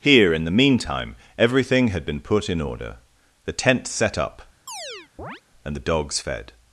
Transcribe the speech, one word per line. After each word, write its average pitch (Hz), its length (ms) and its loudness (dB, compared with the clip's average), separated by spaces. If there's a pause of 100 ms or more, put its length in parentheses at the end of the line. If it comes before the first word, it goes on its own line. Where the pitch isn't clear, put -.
Here 113 320 8
in 80 120 0
the 87 120 0
meantime 76 580 2 (220)
everything 127 520 2
had 87 160 -4
been 73 160 -6
put - 280 0
in 87 100 -2
order, 60 360 -8 (500)
the 95 60 -6
tent 127 340 0
set - 320 -2
up, - 240 -6 (1200)
and 73 100 -8
the 69 140 -8
dogs 78 320 -2
fed. 60 340 -8 (220)